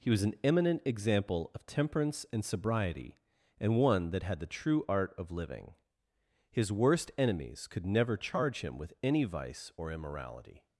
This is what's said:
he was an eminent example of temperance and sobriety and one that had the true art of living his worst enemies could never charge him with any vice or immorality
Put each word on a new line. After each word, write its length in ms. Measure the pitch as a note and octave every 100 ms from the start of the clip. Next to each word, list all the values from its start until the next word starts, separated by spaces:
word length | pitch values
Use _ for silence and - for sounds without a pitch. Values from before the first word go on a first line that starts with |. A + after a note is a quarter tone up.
he 80 | B2+
was 140 | A2
an 100 | G#2 -
eminent 380 | C#3 E3+ F3 E3
example 680 | - A2 G#2 G2+ G2+ F2 D#2+
of 140 | - -
temperance 580 | - D3+ D#3+ D3+ D3 -
and 100 | A2
sobriety 720 | - G2+ G#2+ A2+ F#2+ C#2+ B1 - _ _ _ _
and 180 | G#2+ A2+
one 320 | C3+ G2 E2+
that 140 | F#2
had 160 | F2 E2+
the 80 | E2
true 400 | - D#3 D#3 -
art 260 | G2 F#2+ -
of 140 | F2
living 420 | E2+ D#2 A#1 G1+ - _ _ _ _ _ _ _
his 220 | - G#2
worst 400 | G#2 B2 E3+ - -
enemies 480 | B2+ F2 B1 B1+ -
could 180 | -
never 320 | F2 G#2+ A#2+ G#2+
charge 440 | - F#3+ D3+ A#2
him 160 | D#2+ B1+
with 160 | D2+ -
any 220 | C3 D3+
vice 480 | A#2+ E2 B1+ - - -
or 120 | E2
immorality 760 | D#2+ D2+ C#2+ B1 A#1+ G#1+ G1+ _